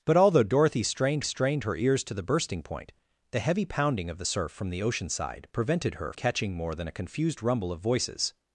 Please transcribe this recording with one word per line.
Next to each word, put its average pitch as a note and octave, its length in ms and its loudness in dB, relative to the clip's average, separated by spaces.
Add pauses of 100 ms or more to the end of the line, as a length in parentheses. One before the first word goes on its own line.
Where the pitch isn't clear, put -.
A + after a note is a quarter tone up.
But D#3+ 120 6
although F3 260 8
Dorothy C3+ 400 4
strained C#3 420 -2
strained C3+ 420 -2
her G2+ 120 -2
ears B2+ 280 2
to - 100 -8
the F#2+ 80 -4
bursting F2 400 -2
point, - 300 -10 (380)
the A#2+ 100 0
heavy F3+ 240 0
pounding C3+ 440 0
of E2+ 100 -8
the F#2 60 -10
surf E2+ 280 -2
from F#2+ 180 -6
the F2+ 120 -4
ocean G#2+ 260 -2
side - 440 -6
prevented A#2+ 440 0
her D2 160 -6
catching A#2+ 420 -2
more E2 200 -2
than E2 120 -6
a D#2 60 -6
confused D3 500 -4
rumble A2 300 0
of E2+ 80 -6
voices. - 540 -2 (200)